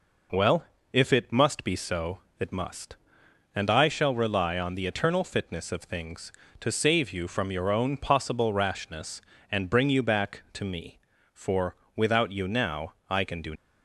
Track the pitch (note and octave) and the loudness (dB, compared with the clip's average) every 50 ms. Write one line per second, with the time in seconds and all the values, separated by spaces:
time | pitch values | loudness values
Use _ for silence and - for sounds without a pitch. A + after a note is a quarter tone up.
0 | _ _ _ _ _ _ - F#2 G2 A2+ D#3 E3+ - _ _ _ _ _ - B2 | _ _ _ _ _ _ 0 4 4 6 4 4 0 _ _ _ _ _ 2 2
1 | C3 - C#3 A#2+ G2 - A2+ A#2+ C#3+ D3 - - - - F#2 - - - F2+ E2+ | 4 6 4 2 2 2 4 4 4 4 2 -4 -4 -4 -4 -4 -2 -4 -2 -2
2 | E2 E2+ F#2 - _ _ _ _ - - - F#2 F2+ - - - - _ - _ | -2 -4 -6 -8 _ _ _ _ -6 -4 -4 -6 -6 -6 -8 -14 -16 _ -18 _
3 | _ _ _ _ _ _ _ _ _ _ _ G#2 G2+ G2+ G#2+ B2+ D3+ D#3+ - - | _ _ _ _ _ _ _ _ _ _ _ -2 2 4 4 4 4 4 2 0
4 | D#3 C#3 B2+ A#2 A#2 A2 G#2 G2 F2 E2+ F2 F2+ F2+ F2+ F2+ F#2+ F#2 F2+ - - | 0 0 2 0 0 2 2 2 2 2 0 -2 -2 -4 -4 -4 -4 -4 -2 0
5 | - D#3+ F3 F#3 F3+ - - A2+ - _ F2+ E2 - - F#2 E2 - _ F#2 F2 | 0 0 0 0 -4 -2 -4 -4 -4 _ -8 -8 -6 -6 -8 -8 -6 _ -8 -8
6 | E2 D#2+ E2 - - - - _ - - _ - - A#2+ - - - D3+ E3 E3+ | -8 -10 -12 -14 -14 -18 -18 _ -20 -20 _ -6 -6 -4 -2 2 2 2 4 2
7 | C3+ - - F2+ E2+ F2 - - G2 F#2+ F#2+ F2+ F2+ G2 G#2 A2 B2 C3+ C#3+ - | 0 -2 -4 -6 -6 -4 -2 -2 -2 -2 -2 -2 0 2 2 2 2 0 -2 -4
8 | - - C#3+ C3 - - B2+ A#2+ A#2 A2+ G2+ G2+ G2 G2 F#2 - - _ E2+ D#2 | 0 2 2 2 2 -2 -2 0 0 0 2 0 0 0 -2 -6 -10 _ -10 -10
9 | D#2 - - - _ _ - - - _ G#2 G2 F#2+ F2+ A#2 A#2+ C3+ C#3+ C3+ C3+ | -10 -12 -14 -14 _ _ -20 -20 -10 _ -4 -4 -2 2 2 2 4 4 2 2
10 | A#2+ A2+ G#2+ G#2 G2+ - - - - _ - - G#2 G2 F2+ E2+ - - - _ | 2 2 2 2 0 -2 -6 -18 -20 _ -10 -8 -6 -6 -6 -6 -8 -12 -20 _
11 | _ _ _ _ _ _ _ - - - G2 F#2 F2+ F2 - _ _ _ _ - | _ _ _ _ _ _ _ -8 -4 0 0 0 0 -2 -4 _ _ _ _ 0
12 | A2 G#2+ A2+ A2+ A#2 F2+ G2 G2 F#2+ F#2 G#2+ B2 A#2+ F2+ D2+ D2+ D#2+ E2 _ _ | 2 4 4 4 2 2 0 -4 -2 0 0 0 0 0 -2 -4 -6 -8 _ _
13 | _ _ F#2+ G2 G2 - - E2 D#2 D#2+ D#2 - _ _ _ _ | _ _ 0 0 0 -2 -6 -8 -8 -10 -10 -12 _ _ _ _